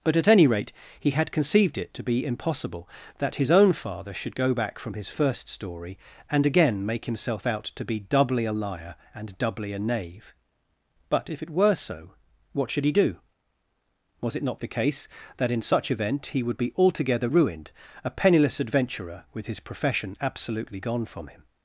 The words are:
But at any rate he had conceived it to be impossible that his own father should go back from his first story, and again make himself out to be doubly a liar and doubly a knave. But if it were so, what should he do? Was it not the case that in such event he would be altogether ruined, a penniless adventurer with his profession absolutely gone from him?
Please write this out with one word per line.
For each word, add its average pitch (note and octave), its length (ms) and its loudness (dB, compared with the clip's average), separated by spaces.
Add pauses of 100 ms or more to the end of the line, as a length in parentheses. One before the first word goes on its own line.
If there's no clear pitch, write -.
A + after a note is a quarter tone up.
But D#3+ 140 2
at E3 100 2
any G3+ 200 10
rate A2 260 0 (260)
he D3 120 2
had D#3 200 -2
conceived F#3 460 2
it F2+ 160 -8
to A2+ 100 -10
be A#2+ 220 -2
impossible A#2+ 640 -6 (300)
that - 160 -4
his C3+ 160 0
own F#3+ 220 8
father F#2 400 -6
should - 220 -8
go C3 180 0
back A2+ 260 -4
from - 160 -8
his G#2 140 -8
first - 380 -2
story, F2 500 -10 (320)
and C#3+ 160 2
again C3 400 4
make A2+ 200 -4
himself A2+ 400 -4
out A2 200 -4 (100)
to - 100 -6
be A2 140 -2
doubly B2+ 460 2
a A2 80 -2
liar F#2 420 -6 (180)
and G#2+ 240 -10
doubly G#2 360 -2
a G2+ 60 -6
knave. G#2 540 -4 (760)
But - 180 0
if D#3+ 140 -6
it E3 80 -8
were F#3 260 2
so, E2 360 -12 (420)
what C3+ 160 -2
should C#3 160 -2
he D3 60 4
do? D3 260 2 (1040)
Was A#2+ 140 -2
it D3+ 80 -4
not B2 160 -4
the A2+ 80 -6
case B2 400 -2 (300)
that B2 140 0
in A#2 100 0
such - 300 0
event A2 360 -2
he B2+ 160 -2
would A#2 140 -2
be B2 180 -2
altogether B2+ 540 2
ruined, A2+ 440 2 (320)
a B2 60 -4
penniless D#3 500 4
adventurer A2 640 -2 (100)
with A2 140 -8
his A2 120 -6
profession A2+ 600 -4
absolutely A2 600 -6
gone A#2 260 -2
from D#2 220 -12
him? - 180 -20 (180)